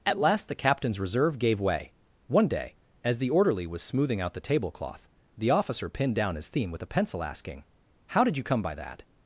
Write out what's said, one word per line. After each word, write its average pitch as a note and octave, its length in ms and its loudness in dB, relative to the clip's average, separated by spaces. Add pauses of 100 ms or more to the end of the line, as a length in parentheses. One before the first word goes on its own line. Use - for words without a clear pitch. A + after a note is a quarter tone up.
At B2 120 2
last E3 300 2
the - 80 -6
Captain's B2+ 440 0
reserve B2 380 0
gave A2+ 220 2
way. F#2+ 340 0 (340)
One F#3+ 200 4
day, C#2 280 -4 (280)
as A#2+ 160 0
the B2+ 100 0
orderly C#3+ 380 2
was E2 160 -4
smoothing C3 360 0
out F2+ 140 -2
the - 80 -8
tablecloth, F2+ 680 -4 (300)
the A2 140 2
officer E3 380 0
pinned C3 260 -2
down G2+ 200 -2
his D2+ 120 -6
theme G#2 240 -4
with E2 100 -8
a - 60 -8
pencil, D#3+ 360 -2
asking, C#2 400 -8 (440)
"How A3 160 2
did G#3+ 140 0
you C3 60 -4
come A#2+ 180 0
by E2 140 -4
that?" C#2+ 280 -12 (220)